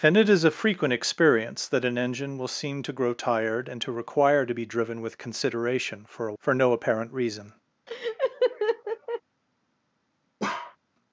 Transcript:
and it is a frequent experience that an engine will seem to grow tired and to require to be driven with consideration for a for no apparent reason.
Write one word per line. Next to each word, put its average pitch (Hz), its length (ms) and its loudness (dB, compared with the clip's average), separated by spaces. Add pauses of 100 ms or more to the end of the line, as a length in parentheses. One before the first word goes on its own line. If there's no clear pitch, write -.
and 160 140 6
it 214 120 6
is 185 140 6
a 160 80 6
frequent 156 420 0
experience 123 720 2
that 127 180 0
an 123 120 0
engine 127 400 -4
will 127 100 -6
seem 143 360 -6
to 135 100 -6
grow 123 200 0
tired 113 560 -2
and 123 120 -10
to - 100 -6
require 143 540 2
to 120 100 -4
be 117 120 -4
driven 113 360 -4
with 113 160 -8
consideration 117 920 -4
for 113 200 -8
a 104 100 -6
for 139 160 2
no 127 180 6
apparent 117 400 0
reason. 107 400 -4 (3500)